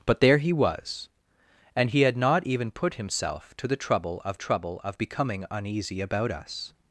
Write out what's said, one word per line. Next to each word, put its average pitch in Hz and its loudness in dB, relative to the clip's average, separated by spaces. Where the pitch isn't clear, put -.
But 117 2
there 139 8
he 165 0
was; - -2
and 123 2
he 139 4
had 127 4
not 139 2
even 123 -2
put - -4
himself 82 -6
to - -8
the 135 0
trouble 90 -2
of 98 -6
trouble 92 -4
of 98 -6
becoming 107 -4
uneasy 101 -4
about 104 -2
us. - -10